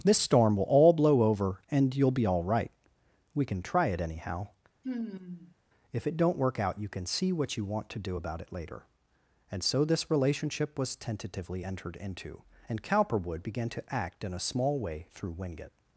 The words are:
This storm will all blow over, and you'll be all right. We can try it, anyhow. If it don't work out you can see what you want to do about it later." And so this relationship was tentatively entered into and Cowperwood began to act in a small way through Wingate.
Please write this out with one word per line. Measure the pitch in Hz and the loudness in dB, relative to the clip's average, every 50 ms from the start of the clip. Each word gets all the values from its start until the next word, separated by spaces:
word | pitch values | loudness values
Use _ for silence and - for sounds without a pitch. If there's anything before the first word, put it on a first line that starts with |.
| - | 4
This | 190 208 | 4 2
storm | - - - 147 127 113 107 104 | 2 4 6 6 6 8 6 4
will | 98 95 | 2 2
all | - 139 139 156 170 165 | 4 6 8 8 8 8
blow | 156 147 151 147 123 | 8 6 6 6 6
over, | 110 110 107 98 101 95 95 - _ _ | 6 4 4 2 0 -2 -2 -4 _ _
and | 147 139 135 131 127 | 2 2 2 2 4
you'll | 139 135 131 | 2 2 2
be | 127 127 113 | 4 2 2
all | 98 90 87 85 | 2 2 2 2
right. | 92 113 113 - - _ _ _ _ _ _ _ _ _ _ _ _ _ | 2 0 0 0 -2 _ _ _ _ _ _ _ _ _ _ _ _ _
We | 147 135 | -2 0
can | - 107 92 | 0 -2 -4
try | 87 - - 180 170 | -4 0 0 2 2
it, | 120 90 85 | 2 0 0
anyhow. | 85 80 80 80 - 95 87 87 104 - _ _ _ _ _ _ _ 262 254 233 226 208 190 190 185 180 180 170 - - _ _ _ _ _ _ _ _ | -2 -4 -4 -8 -6 -6 -6 -6 -6 -8 _ _ _ _ _ _ _ -8 -6 -6 -6 -8 -10 -12 -12 -14 -14 -16 -16 -20 _ _ _ _ _ _ _ _
If | - 120 - | -8 -4 -4
it | 151 165 | -4 0
don't | 160 170 170 180 - | 2 0 0 2 2
work | 131 127 - - | 0 0 0 0
out | 104 92 - 101 | -2 -2 -2 -4
you | 104 101 | -8 -8
can | - 95 90 | -8 -8 -6
see | - - - 185 185 | -6 -4 -2 -2 -2
what | 185 160 139 - - 117 | 0 -2 -2 -4 -4 -6
you | 104 | -4
want | 98 104 110 - _ | -4 -4 -6 -6 _
to | - 110 | -10 -8
do | 95 98 92 | -6 -6 -6
about | 85 82 82 80 82 | -4 -6 -6 -8 -8
it | - _ | -10 _
later." | 90 90 80 - - - - _ _ _ _ _ _ _ _ _ _ _ _ _ | -10 -10 -10 -10 -12 -16 -16 _ _ _ _ _ _ _ _ _ _ _ _ _
And | 107 95 - | -8 -4 -4
so | - - 131 151 | 0 0 0 2
this | 156 165 160 - _ | 2 0 -2 0 _
relationship | 160 143 131 139 147 - - 147 - - 151 - _ - | 0 2 2 2 0 0 -4 -6 -4 -4 -6 -4 _ -6
was | 131 - - | -6 -6 -6
tentatively | _ - - 110 - - 101 - 98 87 - 92 92 90 | _ -8 -8 -6 -6 -8 -8 -8 -8 -8 -6 -8 -6 -6
entered | 95 95 90 - 92 82 | -6 -8 -6 -8 -10 -10
into | - 98 101 90 - - 78 - - _ _ - - - - | -8 -10 -10 -10 -10 -10 -14 -14 -16 _ _ -20 -20 -8 -6
and | 117 107 | -6 -6
Cowperwood | - - 196 214 208 - 123 104 85 87 82 85 | -2 0 2 2 2 2 0 -2 -2 -2 -6 -6
began | 92 110 104 123 117 113 | -8 -6 -6 -4 -6 -4
to | - - - - - | -6 -8 -8 -6 -4
act | 120 95 85 _ _ - | -4 -4 -6 _ _ -8
in | 98 90 | -6 -6
a | 90 | -6
small | - - - 123 127 139 147 139 | -8 -4 -4 -2 -2 0 -2 -2
way | 110 85 78 78 85 _ | -4 -6 -6 -8 -10 _
through | _ - - 92 | _ -10 -8 -8
Wingate. | 82 85 95 90 82 76 - 71 _ _ _ _ _ | -6 -6 -8 -8 -8 -12 -14 -16 _ _ _ _ _